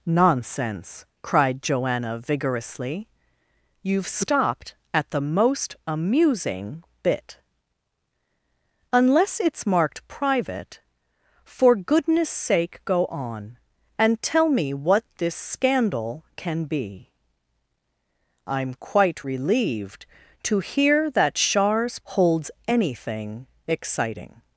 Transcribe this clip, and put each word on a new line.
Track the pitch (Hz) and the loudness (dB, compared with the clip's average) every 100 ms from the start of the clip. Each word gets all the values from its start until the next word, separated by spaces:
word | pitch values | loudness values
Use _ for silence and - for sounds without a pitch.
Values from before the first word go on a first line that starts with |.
"Nonsense!" | - 165 180 131 - - 120 98 - - - _ | 0 4 4 4 -4 -6 -6 -6 -12 -20 -20 _
cried | - 170 135 131 | 0 2 2 -2
Joanna | - 131 127 123 117 117 | -2 -2 0 -2 -4 -8
vigorously; | 123 147 139 120 - - 127 170 220 _ _ _ _ _ _ _ | -4 -2 -2 -4 -6 -10 -8 -8 -12 _ _ _ _ _ _ _
"you've | 190 196 185 | -2 -2 -2
stopped | - - 285 160 127 - _ _ | -6 0 0 0 -2 -12 _ _
at | 160 - | -4 -2
the | 147 | -4
most | 143 170 240 277 - - | 0 2 2 0 -8 -10
amusing | - 156 170 269 330 233 127 92 101 156 _ _ | -6 -4 0 2 2 2 -4 -6 -8 -12 _ _
bit. | 185 135 - - _ _ _ _ _ _ _ _ _ _ _ _ _ _ _ | -2 -2 -6 -20 _ _ _ _ _ _ _ _ _ _ _ _ _ _ _
Unless | 247 254 285 392 - | 4 6 4 2 0
it's | 349 - | -2 0
marked | 208 185 156 - _ | 0 2 2 -2 _
private, | - 277 269 185 92 - - _ _ _ _ _ _ | -4 0 0 -2 -8 -12 -20 _ _ _ _ _ _
for | _ - 254 | _ 4 6
goodness' | 226 180 311 330 330 320 | 6 2 2 4 2 0
sake | - - 185 170 - | -6 0 0 0 -8
go | - 180 - | -2 0 0
on, | 156 123 110 104 120 _ _ _ - | -4 -6 -8 -12 -16 _ _ _ 0
and | 220 226 | 2 2
tell | - 320 320 | 0 2 2
me | 254 143 | 2 0
what | 139 151 202 _ - | -2 2 2 _ -4
this | 170 | -4
scandal | - - - 262 269 220 127 113 143 _ | -4 -14 -2 0 2 0 -2 -6 -8 _
can | - 180 160 | -10 -6 -4
be. | 151 156 104 95 - _ _ _ _ _ _ _ _ _ _ _ _ _ - | -4 -4 -6 -12 -20 _ _ _ _ _ _ _ _ _ _ _ _ _ -6
I'm | 135 131 | -4 -4
quite | 127 - 202 190 160 | -8 0 2 2 0
relieved | 135 131 143 254 202 110 98 - - - _ _ | -6 -4 0 0 0 -4 -8 -14 -20 -20 _ _
to | - 202 | -2 -2
hear | - - 285 294 311 | 0 2 4 2 2
that | 214 151 | 2 2
Char's | - - 208 202 220 240 - | 2 0 2 2 0 -2 -8
holds | - - 175 165 151 - - | -6 2 4 2 -2 -10 -2
anything | 240 175 120 - 110 107 110 131 _ - | 0 0 -4 -6 -6 -6 -10 -14 _ -6
exciting." | 165 - - 117 101 - 113 _ | -6 -4 -4 -4 -4 -14 -20 _